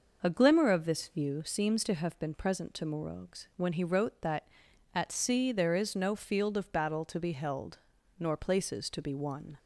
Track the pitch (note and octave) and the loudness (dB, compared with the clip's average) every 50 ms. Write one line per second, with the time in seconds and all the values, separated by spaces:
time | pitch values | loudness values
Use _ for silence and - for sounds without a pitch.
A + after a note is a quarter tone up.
0 | _ _ _ _ - F3+ E3 - B3 C#4+ D#4 E4+ D#4 A#3 F#3+ E3+ D#3+ E3 D#3+ - | _ _ _ _ -2 -2 4 8 8 8 8 8 6 6 4 2 2 -2 -2 -2
1 | - - _ D#3+ D3 C#3 C#3 D3+ D#3+ - - - G3+ G#3+ A3 A3 - - G3 D3 | -4 -6 _ -2 -2 -2 -2 -4 -6 -6 -2 0 2 2 2 0 0 0 0 0
2 | E3 E3 - _ D#3+ D#3 D#3 - - F#3+ F#3+ - E3+ - - - D#3+ D#3 D3+ D3+ | 0 -4 -4 _ -6 -6 -6 -2 -2 -2 -2 -2 -4 -10 -8 -6 -6 -4 -4 -4
3 | D#3 D#3+ E3 F3+ F3+ F3+ - - - _ _ - F3+ F3+ D#3+ E3 F3+ E3 F3+ F#3+ | -6 -8 -10 -10 -14 -14 -16 -18 -18 _ _ -2 -2 0 0 0 0 2 2 2
4 | A3 - _ _ - E3 D3+ D3+ _ _ _ - - - _ _ _ _ _ F3+ | 2 0 _ _ -2 -2 -2 -2 _ _ _ -20 -20 -20 _ _ _ _ _ -4
5 | E3 - - - - - B3 B3 B3+ C4 A#3+ G3 E3+ E3 E3+ F#3 A3 G#3 - G3 | -4 -2 -4 -4 0 2 2 2 2 2 2 2 2 2 2 2 0 -2 -2 -2
6 | F#3 G3 G#3+ - - - G3+ G3 G#3 G#3 G3+ G#3 F#3+ - - E3 D#3 D#3 D#3 D#3 | -2 -2 -2 -4 -4 -2 0 0 0 0 0 -2 -4 -2 -2 -2 0 0 -2 -4
7 | D#3+ - - E3+ E3+ F3 D#3+ C3 D#3 D3 C3+ C#3 - E2+ E2 - _ _ _ _ | -6 -4 -4 -4 -2 -2 -4 -2 -4 -4 -4 -4 -6 -10 -14 -18 _ _ _ _
8 | _ _ _ - E3+ E3 D3+ - - - F#3 G3 F3+ - D3 G#2 - - - - | _ _ _ -4 -2 -2 -2 -2 0 2 2 2 2 -2 -6 -6 -6 -6 -8 -6
9 | D3 D3 C#3 C#3 C#3+ D3 C3+ D3 D#3+ - D3 - _ | -6 -4 -4 -4 -4 -4 -4 -6 -10 -14 -16 -16 _